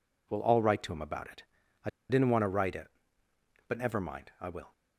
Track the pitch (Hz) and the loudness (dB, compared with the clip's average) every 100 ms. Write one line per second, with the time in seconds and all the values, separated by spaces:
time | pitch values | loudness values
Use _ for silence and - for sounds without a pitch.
0 | _ _ _ 104 110 117 107 101 - 80 | _ _ _ -2 4 4 4 2 -2 -8
1 | 76 71 - - - _ _ _ 104 _ | -8 -8 -10 -18 -20 _ _ _ -12 _
2 | - 131 131 117 101 98 95 82 - _ | 0 2 4 4 2 0 -2 -4 -14 _
3 | _ _ _ _ _ _ _ 120 123 107 | _ _ _ _ _ _ _ -4 -2 -2
4 | 85 69 - _ 90 82 73 _ _ | -4 -8 -16 _ -10 -10 -14 _ _